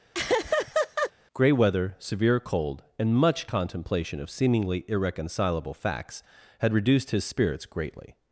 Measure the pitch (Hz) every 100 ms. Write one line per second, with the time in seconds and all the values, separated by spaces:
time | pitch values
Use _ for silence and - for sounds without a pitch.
0 | _ - - 466 - 622 415 640 571 -
1 | 571 _ _ - 131 135 107 92 92 92
2 | - 101 113 120 - 90 76 69 _ -
3 | 110 117 160 156 - 101 90 90 80 90
4 | 82 73 73 - 127 117 95 90 - 104
5 | 92 82 82 - 95 82 78 - 104 67
6 | - - _ - - _ 113 110 104 135
7 | - 104 - - 98 69 - - 78 -
8 | - - _